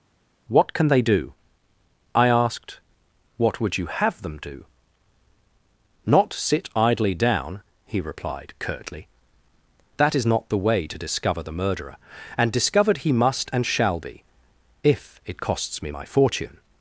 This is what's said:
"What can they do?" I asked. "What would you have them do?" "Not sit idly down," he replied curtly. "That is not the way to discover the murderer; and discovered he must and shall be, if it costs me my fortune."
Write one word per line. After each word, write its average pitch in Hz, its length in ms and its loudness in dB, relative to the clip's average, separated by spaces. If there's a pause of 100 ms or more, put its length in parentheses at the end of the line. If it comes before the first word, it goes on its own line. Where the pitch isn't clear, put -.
(480)
"What 131 240 2
can 156 160 2
they 135 140 4
do?" 92 320 2 (800)
I 123 120 6
asked. 120 520 0 (560)
"What 117 240 0
would 107 160 -2
you 87 120 -4
have - 340 -2
them 76 160 -8
do?" 71 260 -14 (1400)
"Not 160 260 4
sit - 420 -2
idly 110 400 2
down," 92 480 -2 (240)
he 98 140 -2
replied 71 580 -8
curtly. - 500 -10 (920)
"That 151 180 2
is 120 100 0
not 113 220 2
the 110 80 -2
way 95 320 0
to 82 160 -10
discover 85 380 -2
the 76 100 -10
murderer; 82 460 -4 (400)
and 120 120 2
discovered 196 480 2
he 151 140 -2
must 123 400 0
and 123 140 -2
shall 95 340 0
be, 69 240 -14 (600)
if - 420 0
it - 160 -10
costs - 400 -4
me 76 100 -8
my 73 160 -8
fortune." - 540 0 (240)